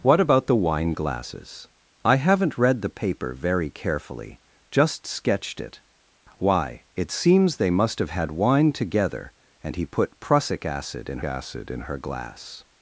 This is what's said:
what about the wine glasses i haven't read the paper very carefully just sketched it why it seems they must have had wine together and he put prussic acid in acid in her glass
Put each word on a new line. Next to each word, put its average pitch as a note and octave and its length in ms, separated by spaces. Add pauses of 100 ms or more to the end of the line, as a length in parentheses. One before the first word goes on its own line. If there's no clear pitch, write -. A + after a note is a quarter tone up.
what D3 180
about C3+ 280
the B2+ 80
wine E2 380
glasses B1+ 720 (360)
i B2 120
haven't F3+ 420
read B2 240
the F#2+ 80
paper E2+ 440
very E2+ 360
carefully C2 720 (300)
just - 340
sketched - 560
it - 200 (580)
why E2+ 460 (100)
it F2+ 160
seems F#3 460
they F#2+ 120
must G2+ 300
have E2 100
had E2 220
wine C3 420
together F2 600 (300)
and D#2 120
he E2+ 100
put - 340
prussic - 460
acid C#2 420
in C2+ 160
acid C2 440
in B1+ 120
her C#2+ 160
glass C2 680 (180)